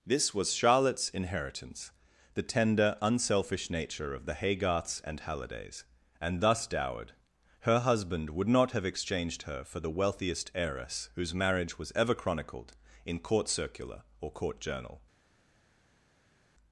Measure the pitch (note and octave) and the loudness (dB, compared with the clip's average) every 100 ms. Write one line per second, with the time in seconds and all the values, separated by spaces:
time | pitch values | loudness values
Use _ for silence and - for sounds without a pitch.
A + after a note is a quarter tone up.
0 | - C#3+ - G2+ F2 - A#2+ B2+ C3+ - | 0 2 2 0 0 4 6 8 6 2
1 | - F#2 F2+ F#2 C2+ - - - - _ | -4 -2 -2 -2 -4 -8 -12 -14 -14 _
2 | _ _ _ - - A#2+ A2 G#2+ G#2 - | _ _ _ -6 0 2 4 6 4 4
3 | G#2+ A#2+ - G2+ F#2 F#2+ - E2+ D2+ - | 2 2 4 2 2 -4 -2 -4 -4 -6
4 | D2 C2 C2+ D2+ F#2+ G2 F#2+ E2+ - - | -6 -6 -6 -2 0 2 2 0 -2 -8
5 | - D#2 - D2+ A#1 A1+ G1+ - - _ | -8 -8 -6 -6 -6 -10 -10 -14 -18 _
6 | _ _ E2 F2+ G#2+ A2+ - D#2+ C2 A1+ | _ _ -2 4 4 4 0 -2 -2 -4
7 | A1+ - _ _ _ _ A2+ A#2 B2 A#2 | -10 -18 _ _ _ _ 2 4 4 2
8 | F2+ F2 D#2 D#2 G2 B2+ B2+ A2+ F#2 - | 2 -2 -2 0 4 6 6 2 -2 -4
9 | - F#2+ E2+ D#2+ - C2+ C2+ F2+ D#2+ E2 | -2 -2 -2 -6 -8 -8 -8 -6 -4 0
10 | G2 G2 F#2+ E2 - F#2 E2+ C2 B1 - | 0 0 -4 -4 -4 -4 -2 -4 -8 -10
11 | - - E2+ F2+ F#2+ F#2 F2 - D#2+ - | -8 -6 -4 0 2 2 -2 -6 -6 0
12 | A2+ A#2 G2 D#2+ C#2 B1 A1+ - - - | 2 2 0 -2 -6 -12 -14 -20 -20 -14
13 | - E2+ - G#2+ - - D2 - B1 G1+ | -8 -8 0 0 2 -4 -6 -8 -14 -14
14 | - - D#2 - E2+ - D#2+ C2+ A#1+ - | -18 -12 -10 -6 -6 -6 -6 -6 -8 -18
15 | _ _ _ _ _ _ _ _ _ _ | _ _ _ _ _ _ _ _ _ _
16 | _ _ _ _ _ _ _ | _ _ _ _ _ _ _